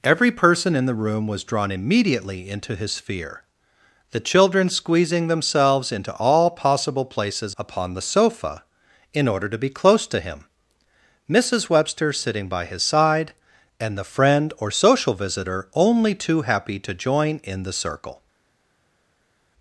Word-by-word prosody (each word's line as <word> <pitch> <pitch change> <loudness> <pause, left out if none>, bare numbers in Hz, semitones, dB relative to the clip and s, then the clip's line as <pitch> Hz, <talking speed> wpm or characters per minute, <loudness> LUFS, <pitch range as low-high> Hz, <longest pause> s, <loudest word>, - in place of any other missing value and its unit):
Every 245 0 +5
person 175 -3 +3
in 130 -1 0
the 125 - -1
room 110 0 -3
was 105 -3 -6
drawn 105 -3 -3
immediately 100 - 0
into 100 0 -8
his 105 -1 -5
sphere. 90 -4 -9 0.7
The - - -3
children 190 0 +4
squeezing 170 -1 +1
themselves 140 -5 +2
into 95 - -7
all 155 +9 +4
possible 140 -4 -1
places 105 -4 -5
upon 90 0 -7
the 95 - -9
sofa, 225 - 0 0.5
in 145 -4 +1
order 105 -1 -2
to 115 - -5
be 135 - -3
close 200 +10 +4
to - - -3
him; - - -12 0.8
Missus 240 -3 +2
Webster 155 -2 +1
sitting 105 -7 -4
by 90 -1 -5
his 90 0 -7
side, 155 - +2 0.4
and 110 -3 -6
the 95 - -7
friend 145 +3 +2
or 105 -2 -5
social 250 - +4
visitor 95 -1 -6
only 220 +4 +3
too 160 -3 -1
happy 100 -5 -2
to 100 - -8
join 150 - -1
in 95 -1 -9
the 95 -1 -8
circle. - - -7
135 Hz, 150 wpm, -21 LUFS, 100-170 Hz, 0.8 s, Every